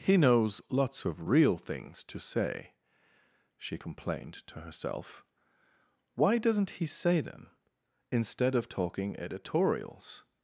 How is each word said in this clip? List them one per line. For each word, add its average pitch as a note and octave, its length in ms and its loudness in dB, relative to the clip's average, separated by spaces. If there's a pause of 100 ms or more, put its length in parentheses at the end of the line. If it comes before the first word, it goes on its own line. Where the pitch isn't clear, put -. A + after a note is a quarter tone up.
"He F#3+ 140 6
knows A#2+ 520 6
lots C3 360 -2
of E2 240 -2
real A#2 300 6
things C#2 460 -10
to - 160 -12
say," C#2+ 520 -4 (840)
she - 200 -10
complained D#2 720 -8
to - 140 -16
herself, - 680 -10 (880)
"why G3 240 2
doesn't A3 400 0
he E3 80 -2
say F3 340 0
them, - 300 -8 (600)
instead B2 420 0
of A#2+ 160 0
talking F#2+ 500 -2
editorials? F2 1080 -4 (180)